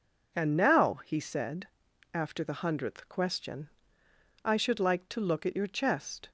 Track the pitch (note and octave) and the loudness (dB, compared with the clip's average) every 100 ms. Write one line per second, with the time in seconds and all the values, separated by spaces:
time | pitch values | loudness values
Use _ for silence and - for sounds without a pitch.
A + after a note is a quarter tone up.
0 | _ _ _ - D#3 D3+ A3 D#4+ C#3+ A#2 | _ _ _ -2 2 4 6 6 6 2
1 | - D#3 - D3 A#2 E3 - _ _ _ | -4 -6 -2 -4 -4 -6 -12 _ _ _
2 | _ F3 D3+ - D#3 C#3+ E3+ D3+ A#2+ - | _ -6 -4 -4 -4 -2 -2 0 -4 -6
3 | - - F3+ - - C3 D3+ _ _ _ | -8 -2 -2 -2 -8 -10 -12 _ _ _
4 | _ _ _ _ A3 A3 - A3+ F#3 F3+ | _ _ _ _ 0 0 0 2 2 0
5 | _ - G3 D#3 - - G3+ - C4+ D3 | _ -4 0 0 0 -2 -4 -2 0 -2
6 | - - - | -4 -16 -16